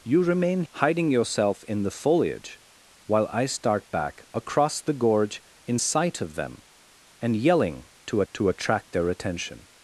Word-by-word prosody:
You 180 - +4
remain 175 +1 +2
hiding 155 +1 +2
yourself 110 -4 +1
in 105 -2 -2
the 100 - -3
foliage, - - 0 0.5
while 110 0 +2
I 125 +3 0
start 105 -6 -1
back - - -4
across 150 +1 +1
the 155 - -1
gorge 110 -5 +2 0.3
in 120 0 0
sight 155 +8 +1
of 75 - -9
them 65 -2 -7 0.6
and 115 -1 0
yelling 110 - +3 0.2
to - - +1
to - - +2
attract - - -1
their 85 - 0
attention. 90 0 -5
120 Hz, 155 wpm, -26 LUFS, 105-155 Hz, 0.6 s, You